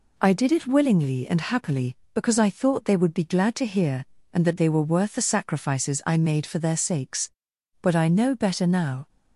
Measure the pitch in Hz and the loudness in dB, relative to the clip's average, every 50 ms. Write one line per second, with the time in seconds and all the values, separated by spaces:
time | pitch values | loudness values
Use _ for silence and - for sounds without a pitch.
0 | _ _ _ _ - 196 190 - 254 254 320 339 - 247 262 285 294 277 208 170 | _ _ _ _ 2 2 4 4 2 2 2 0 0 2 2 2 4 4 2 2
1 | 147 135 131 127 123 - 175 165 156 - 233 247 - - 143 135 127 123 - _ | 2 0 -2 -4 -2 -2 -2 -2 -2 -2 -4 -4 -2 -2 -4 -2 -4 -4 -8 _
2 | - _ _ 175 - 240 220 233 220 202 - - - 269 269 - - - 202 175 | -20 _ _ -4 -2 0 0 2 2 0 0 0 0 0 0 0 0 0 2 2
3 | 180 170 - 196 160 - - 180 190 226 233 - 277 220 185 202 180 143 131 131 | 2 0 0 -2 -4 0 0 0 0 0 -2 -4 -6 -2 0 0 0 0 -2 -4
4 | 139 - - - _ _ - 175 165 170 165 180 165 160 156 156 151 156 165 175 | -8 -12 -18 -20 _ _ -2 0 2 2 2 2 2 2 2 2 2 2 0 0
5 | 202 208 - 254 - - - 202 - - 165 143 - 151 139 135 - - 139 - | 0 -2 -2 -4 -2 -2 -2 -2 -2 -4 -6 -4 -2 -4 -2 -2 -2 -4 -4 -4
6 | - - 165 165 160 160 151 151 147 - - 165 160 160 165 160 - - 185 143 | -2 -2 0 2 2 2 0 -2 -2 -4 -6 -4 -2 -2 -2 -2 -2 -4 -4 -4
7 | 131 - - - - - _ _ _ _ _ _ _ _ _ _ - 185 165 165 | -4 -6 -8 -8 -8 -8 _ _ _ _ _ _ _ _ _ _ 0 2 2 4
8 | 160 160 170 214 240 262 269 - 226 190 180 - 185 175 185 180 170 139 127 127 | 2 4 4 2 2 0 0 0 -2 -2 0 0 0 0 2 0 0 -2 -4 -6
9 | 151 _ _ _ _ _ _ | -10 _ _ _ _ _ _